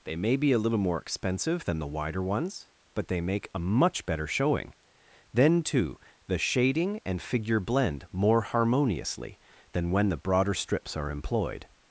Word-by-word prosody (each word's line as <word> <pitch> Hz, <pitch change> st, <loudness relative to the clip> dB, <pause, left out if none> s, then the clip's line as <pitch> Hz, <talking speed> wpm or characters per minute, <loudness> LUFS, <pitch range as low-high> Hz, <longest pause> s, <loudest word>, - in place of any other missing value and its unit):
They 80 Hz, -, -6 dB
may 105 Hz, +9 st, +2 dB
be 145 Hz, +1 st, +3 dB
a 120 Hz, -, +5 dB
little 115 Hz, +1 st, +1 dB
more 90 Hz, -5 st, +1 dB
expensive 160 Hz, -, -2 dB
than 85 Hz, -2 st, -1 dB
the 75 Hz, -, -5 dB
wider 75 Hz, +4 st, -4 dB
ones, 130 Hz, -, -3 dB, 0.3 s
but -, -, -3 dB
they 90 Hz, -2 st, -1 dB
make 95 Hz, +4 st, -3 dB
a 95 Hz, -, -4 dB
much 120 Hz, -, +2 dB
better 80 Hz, -3 st, -2 dB
showing. 75 Hz, -, 0 dB, 0.6 s
Then, 155 Hz, +8 st, +6 dB
too, -, -, 0 dB, 0.3 s
the -, -, 0 dB
shading 160 Hz, +12 st, +2 dB
and 90 Hz, -2 st, -3 dB
figure 115 Hz, -2 st, 0 dB
blend 110 Hz, -, 0 dB
more 105 Hz, +5 st, +4 dB
harmoniously 115 Hz, -, 0 dB, 0.3 s
than 85 Hz, -1 st, -2 dB
when 100 Hz, +2 st, +3 dB
the 85 Hz, -, -1 dB
broader 95 Hz, +5 st, +2 dB
strips 95 Hz, -, -3 dB
are 75 Hz, -1 st, -4 dB
employed. 75 Hz, 0 st, -3 dB
100 Hz, 170 wpm, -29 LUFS, 85-125 Hz, 0.6 s, Then